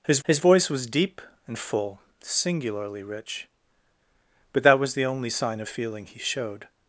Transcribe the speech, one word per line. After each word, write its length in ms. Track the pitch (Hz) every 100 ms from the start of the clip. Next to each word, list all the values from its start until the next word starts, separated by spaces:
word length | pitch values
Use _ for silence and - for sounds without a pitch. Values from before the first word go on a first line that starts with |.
His 160 | - 139
his 140 | - 151
voice 320 | 180 185 -
was 160 | 139 123
deep 360 | 139 196 - - _ -
and 100 | 113
full, 440 | - 107 104 98 _ _
singularly 840 | - - 180 170 120 104 104 104
rich. 440 | 101 104 - - - _ _ _ _ _ _ _ _ _ _
But 120 | 139
that 160 | 139 135
was 140 | 135
the 120 | 139 131
only 240 | 131 120
sign 300 | - 120 110
of 100 | 107
feeling 360 | - 117 107 95
he 140 | 120
showed. 460 | - 139 113 101 - _